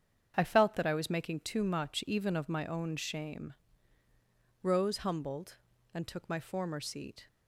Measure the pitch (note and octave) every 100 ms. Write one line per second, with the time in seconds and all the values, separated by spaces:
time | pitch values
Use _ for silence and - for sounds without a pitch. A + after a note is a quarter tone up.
0 | _ _ _ - F3 A3 G#3+ - E3+ D#3
1 | D#3+ E3+ E3 D#3+ - A3 G3+ E3+ D3 -
2 | - G#3 G3 E3+ D3 D#3+ D3+ E3 E3 D#3
3 | - D#3 D#3 - D#3 C#3 _ - _ _
4 | _ _ _ _ _ _ F#3 F3+ G3+ G#3
5 | G3 E3 C#3 C#3+ F#3 - _ _ _ E3+
6 | E3 F3+ - E3 - F#3 F3+ D3+ - D3
7 | C#3 - - _